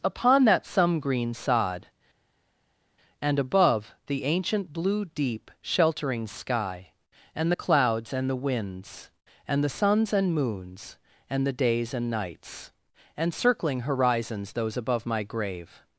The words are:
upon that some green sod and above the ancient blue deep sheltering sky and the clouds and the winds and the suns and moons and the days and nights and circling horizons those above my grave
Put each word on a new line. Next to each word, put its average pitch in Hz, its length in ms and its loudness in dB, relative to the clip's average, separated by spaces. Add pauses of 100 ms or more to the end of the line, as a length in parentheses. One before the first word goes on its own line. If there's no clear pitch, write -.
upon 254 420 4
that 196 200 6
some 175 340 2
green 123 360 0
sod 101 540 0 (1300)
and 143 180 0
above 131 540 2 (120)
the 139 180 -4
ancient 180 480 -2
blue 190 320 -2
deep 139 480 -4 (100)
sheltering 135 680 0
sky 95 680 -6 (420)
and 165 160 0
the 175 80 2
clouds 123 560 2
and 131 160 -2
the 131 80 -2
winds 107 720 -4 (380)
and 143 180 0
the 143 80 -2
suns 208 400 2
and 196 220 2
moons 95 640 -4 (280)
and 135 200 0
the 135 60 0
days 120 420 0
and 120 160 -2
nights - 600 -8 (460)
and 165 160 -2
circling 143 560 0
horizons 120 640 0
those 113 240 -4
above 120 300 -2
my 113 160 -2
grave 101 600 -8 (160)